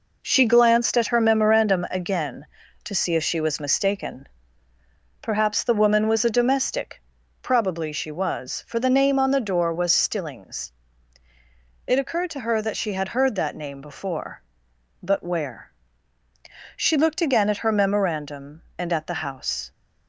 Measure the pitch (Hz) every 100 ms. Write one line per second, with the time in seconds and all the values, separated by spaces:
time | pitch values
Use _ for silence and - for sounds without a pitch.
0 | _ _ - - 240 240 233 233 233 240
1 | 226 233 226 220 214 220 214 185 175 185
2 | 175 185 147 - - - - - - 196
3 | - 165 - 165 156 - 143 - 196 202
4 | 139 135 139 - _ _ _ _ _ _
5 | _ _ - 208 214 - - 214 214 214
6 | 214 220 233 233 240 269 - 139 - -
7 | _ _ _ _ - 254 196 165 156 147
8 | 156 151 185 127 131 - - 233 254 262
9 | 277 269 262 277 202 175 170 165 175 -
10 | - 208 165 120 - - - _ _ _
11 | _ _ _ _ _ _ _ _ - 262
12 | 262 339 359 277 226 220 214 - 214 190
13 | 190 247 269 196 156 151 147 139 147 -
14 | 190 160 - - _ _ _ _ _ _
15 | 175 196 170 175 139 113 - _ _ _
16 | _ _ _ _ - - - - - 302
17 | 311 - 311 247 202 208 226 208 196 208
18 | 190 156 147 143 139 156 - - 175 165
19 | - 151 143 135 - - - _ _ _